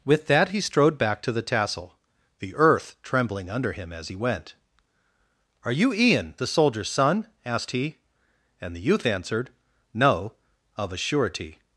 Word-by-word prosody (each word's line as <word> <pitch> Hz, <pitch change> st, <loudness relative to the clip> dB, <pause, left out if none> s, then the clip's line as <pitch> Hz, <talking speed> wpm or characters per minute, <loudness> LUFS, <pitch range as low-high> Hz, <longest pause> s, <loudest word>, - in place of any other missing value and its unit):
With 155 Hz, +2 st, +2 dB
that 150 Hz, +6 st, +5 dB
he 210 Hz, +1 st, -2 dB
strode 155 Hz, -3 st, +3 dB
back 105 Hz, -4 st, 0 dB
to 125 Hz, -, -2 dB
the 115 Hz, -1 st, -2 dB
tassel, 105 Hz, -7 st, -2 dB, 0.4 s
the 95 Hz, -2 st, -11 dB
earth 155 Hz, +2 st, +4 dB
trembling 100 Hz, -8 st, -2 dB
under 115 Hz, 0 st, -3 dB
him 90 Hz, -3 st, -11 dB
as 80 Hz, -1 st, -10 dB
he 95 Hz, -, -10 dB
went. 115 Hz, -4 st, -4 dB, 1.1 s
'Are 120 Hz, -, -3 dB
you 220 Hz, -, +2 dB
Ian, 200 Hz, -, +3 dB
the 125 Hz, -, -4 dB
soldier's 140 Hz, -, +2 dB
son?' 150 Hz, +11 st, +2 dB, 0.2 s
asked 120 Hz, -2 st, -4 dB
he. 140 Hz, +4 st, -3 dB, 0.6 s
And 90 Hz, -1 st, -10 dB
the 85 Hz, -, -12 dB
youth 195 Hz, -1 st, +1 dB
answered: 110 Hz, +3 st, -2 dB, 0.4 s
'No, -, -, +2 dB, 0.4 s
of 100 Hz, -3 st, -6 dB
a 90 Hz, -, -9 dB
surety. 90 Hz, -, -2 dB
120 Hz, 165 wpm, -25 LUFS, 95-150 Hz, 1.1 s, that